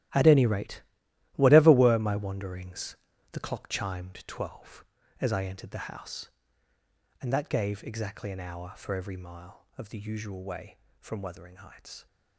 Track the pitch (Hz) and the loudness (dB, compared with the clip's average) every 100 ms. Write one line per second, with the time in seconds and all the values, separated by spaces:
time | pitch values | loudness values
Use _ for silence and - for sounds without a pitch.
0 | _ 143 147 143 120 101 - - _ _ | _ 4 6 8 6 0 -4 -14 _ _
1 | _ _ _ - 135 151 156 127 123 113 | _ _ _ 4 10 10 10 8 8 4
2 | 107 104 101 98 98 92 90 - - - | 0 -2 -4 -6 -8 -10 -12 -12 -14 -14
3 | _ _ _ - - 123 - - 101 90 | _ _ _ -10 -6 -8 -6 -6 -4 -6
4 | 92 - - - 95 - - - _ _ | -10 -14 -14 -8 -8 -8 -20 -20 _ _
5 | _ _ 123 101 95 95 101 107 - - | _ _ -2 -2 -4 -8 -10 -10 -10 -14
6 | - - - _ _ _ _ _ _ _ | -14 -14 -16 _ _ _ _ _ _ _
7 | _ _ 123 131 147 123 101 104 - 110 | _ _ -2 -2 0 -2 -2 -4 -8 -8
8 | 101 - 104 92 90 87 87 - - 95 | -8 -8 -10 -8 -10 -10 -12 -12 -6 -6
9 | 95 92 90 87 87 - _ - 110 104 | -6 -10 -12 -14 -18 -20 _ -16 -12 -10
10 | 104 107 110 95 92 87 92 - _ _ | -8 -8 -8 -10 -8 -10 -12 -20 _ _
11 | - 107 95 85 87 90 80 - - - | -10 -8 -8 -12 -18 -20 -20 -20 -20 -20
12 | - _ _ | -20 _ _